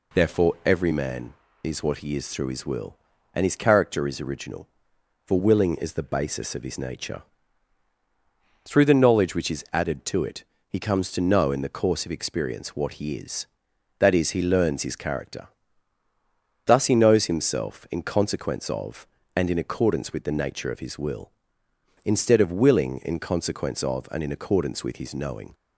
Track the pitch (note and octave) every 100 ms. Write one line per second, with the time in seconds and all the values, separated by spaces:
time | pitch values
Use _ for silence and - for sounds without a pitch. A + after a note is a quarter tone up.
0 | _ - E2+ - E2+ - - F2 F2 D#2
1 | C2 B1 A#1+ - _ _ D#2+ D2+ D#2 C#2+
2 | D2 C#2+ - - C2+ C2 - B1 G1+ -
3 | _ _ _ - F#2 - A#2 G#2 E2+ -
4 | C#2+ C2+ C2+ C#2 - G1+ - _ _ _
5 | _ _ _ F#2+ G2+ G#2+ F#2 D#2+ D#2+ -
6 | C#2 C#2 D2 - - C2+ B1+ C2+ B1+ B1
7 | - - - _ _ _ _ _ _ _
8 | _ _ _ _ _ _ - D3 D3 C#3
9 | B2+ A2 F2+ E2+ - D2+ - E2 E2+ D2
10 | - F#2 C2 - _ _ _ G2 G#2+ G2
11 | F#2 - F2+ G2+ C#2+ C#2 C#2 - F#2 D#2+
12 | - D#2+ - F2 C#2 G#1 - - D2 -
13 | D2 B1+ G1+ - - _ _ _ _ _
14 | G2 F2+ D#2 F#2 F2+ F#2 E2+ C#2+ C#2 -
15 | D2+ C2+ - - - _ _ _ _ _
16 | _ _ _ _ _ _ - B2 - A#2+
17 | A2 A2 - E2 - B1+ G#1 - - E2+
18 | - G#2 G#2 - - B1+ - G#1 G1+ -
19 | - _ _ - F2+ E2+ - - A2+ E2
20 | - D2+ D2 D2 C#2 - C2 A#1 B1+ -
21 | D2 A1+ - _ _ _ _ _ _ _
22 | - G#2 - A2 F#2 F2+ C3+ A2 C2 C2+
23 | - E2 - F2 - D#2 C#2+ B1+ C#2 B1+
24 | - D#2+ D2 C#2+ - G2 C#2+ - A#1+ -
25 | C2+ C2+ C#2+ A1 G1+ - _